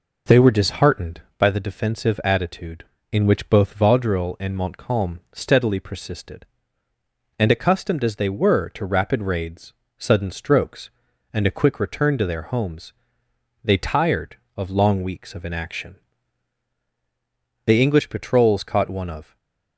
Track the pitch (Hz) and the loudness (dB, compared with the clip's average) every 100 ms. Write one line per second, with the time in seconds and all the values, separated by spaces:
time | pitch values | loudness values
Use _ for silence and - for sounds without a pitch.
0 | _ _ - 123 127 104 98 - 147 - | _ _ 4 6 6 4 -2 2 2 2
1 | 85 80 _ _ 101 98 98 - 110 107 | -8 -10 _ _ 2 2 -6 -6 -6 -2
2 | 117 104 95 95 87 - 82 82 - _ | -2 -2 0 0 -2 -10 -14 -14 -18 _
3 | _ 107 101 104 - 104 98 - 107 127 | _ 0 2 2 4 2 2 2 2 2
4 | 117 92 90 - 98 95 92 - - 120 | 2 -2 -4 -6 -6 -4 -6 -8 -6 -4
5 | 92 85 _ - - 131 120 98 - - | -4 -8 _ -16 0 2 2 -4 -6 -14
6 | - 90 - - _ _ _ _ _ _ | -12 -14 -14 -20 _ _ _ _ _ _
7 | _ _ _ - 110 - - 190 - 165 | _ _ _ -2 2 2 2 0 -2 -2
8 | 117 104 101 98 196 127 87 - 95 95 | -4 -2 -4 0 0 0 -2 -10 -2 -2
9 | 98 120 95 85 82 85 - _ _ _ | 0 -4 -2 -4 -6 -12 -20 _ _ _
10 | - 107 98 - - 139 - - - _ | 0 2 2 -10 2 2 2 -10 -20 _
11 | _ _ _ 110 98 - 143 - 101 - | _ _ _ -2 -2 0 -2 0 -6 -2
12 | 147 139 92 82 80 123 98 80 - _ | -2 0 -2 -4 -6 -6 -6 -8 -18 _
13 | _ _ _ _ _ _ 107 98 - 143 | _ _ _ _ _ _ 0 0 2 0
14 | 170 98 82 - _ - 92 95 104 98 | 0 -2 -6 -18 _ -10 -4 2 2 2
15 | 92 87 - 92 87 85 82 - 90 92 | -4 -8 -12 -12 -8 -8 -8 -10 -14 -20
16 | _ _ _ _ _ _ _ _ _ _ | _ _ _ _ _ _ _ _ _ _
17 | _ _ _ _ _ _ - 110 139 147 | _ _ _ _ _ _ 0 2 4 2
18 | - 107 - 127 113 101 - 104 95 95 | 0 -12 0 2 4 2 -2 -2 -2 -6
19 | 90 78 - _ _ _ _ | -8 -10 -16 _ _ _ _